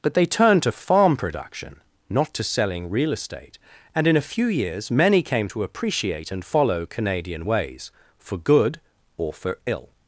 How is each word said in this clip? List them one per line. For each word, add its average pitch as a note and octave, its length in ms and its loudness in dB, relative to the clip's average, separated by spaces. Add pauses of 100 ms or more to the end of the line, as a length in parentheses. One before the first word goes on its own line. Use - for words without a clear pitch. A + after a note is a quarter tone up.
But D3+ 120 -2
they F3+ 120 4
turned G#3 380 4
to A#2 80 2
farm F#3 440 4
production, D2 640 -10 (320)
not C3+ 240 0
to A2+ 100 -6
selling F2+ 460 -2
real C3 240 -2
estate, - 440 -12 (360)
and D#3+ 140 2
in D#3+ 100 6
a C#3 100 0
few A#3+ 200 -2
years G#2+ 420 -2
many F3+ 320 4
came A2 260 -2
to G#2+ 160 -6
appreciate F#2 680 -6
and F#2+ 140 -6
follow G2 440 0
Canadian F2+ 600 -4
ways, E2+ 460 -4 (280)
for - 200 -8
good C3+ 420 2 (360)
or D#2+ 160 -4
for - 340 -8
ill. D#2 280 -8 (140)